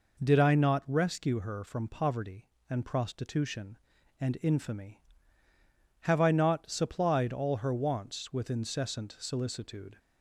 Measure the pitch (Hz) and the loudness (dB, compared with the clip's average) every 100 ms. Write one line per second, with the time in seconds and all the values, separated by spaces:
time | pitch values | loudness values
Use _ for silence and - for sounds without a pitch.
0 | _ _ 131 143 143 147 143 139 - 143 | _ _ 4 6 8 6 4 2 0 0
1 | 175 - 143 120 104 104 101 120 110 - | 0 0 -2 0 -2 -8 -6 -6 -6 -2
2 | 156 120 101 95 _ _ _ 123 120 135 | -2 0 -6 -12 _ _ _ -6 -2 -2
3 | 117 - 123 156 147 - 98 107 _ _ | -2 -6 -4 -2 -2 -6 -10 -16 _ _
4 | _ _ 131 123 160 151 - 104 98 104 | _ _ -4 0 2 2 0 -8 -10 -18
5 | _ _ _ _ _ _ _ _ _ _ | _ _ _ _ _ _ _ _ _ _
6 | - 160 165 156 156 165 - - 160 - | 0 4 6 6 4 2 -4 -4 -4 0
7 | 175 139 123 127 143 131 131 123 143 123 | 2 2 0 -2 -2 0 -2 0 -2 -2
8 | 98 - - 131 117 120 110 - 127 - | -6 -12 -6 -6 -2 -4 -2 -4 -4 -6
9 | 104 - - 131 123 - 110 104 98 107 | -10 -10 -6 -4 -4 -6 -10 -12 -14 -18
10 | _ _ | _ _